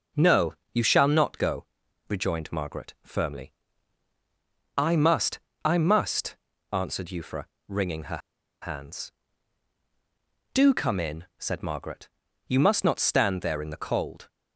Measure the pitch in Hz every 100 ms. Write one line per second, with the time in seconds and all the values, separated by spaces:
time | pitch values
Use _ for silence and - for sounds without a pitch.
0 | _ - 170 120 85 - _ 117 110 170
1 | 143 156 147 - 87 71 _ _ _ _
2 | _ 101 98 82 80 80 73 78 - _
3 | - - 78 71 65 _ _ _ _ _
4 | _ _ _ _ _ _ _ - 151 165
5 | 156 143 - - _ _ 151 175 160 208
6 | - - - - _ _ _ 95 85 -
7 | 87 90 80 78 73 _ - 98 92 80
8 | 73 80 _ _ _ _ 90 73 71 -
9 | - _ _ _ _ _ _ _ _ _
10 | _ _ _ _ _ - 277 - 135 98
11 | 80 78 85 _ - 87 87 73 80 71
12 | - _ _ _ _ 127 165 220 170 -
13 | - 143 107 92 85 76 78 78 - 110
14 | 78 - - _ _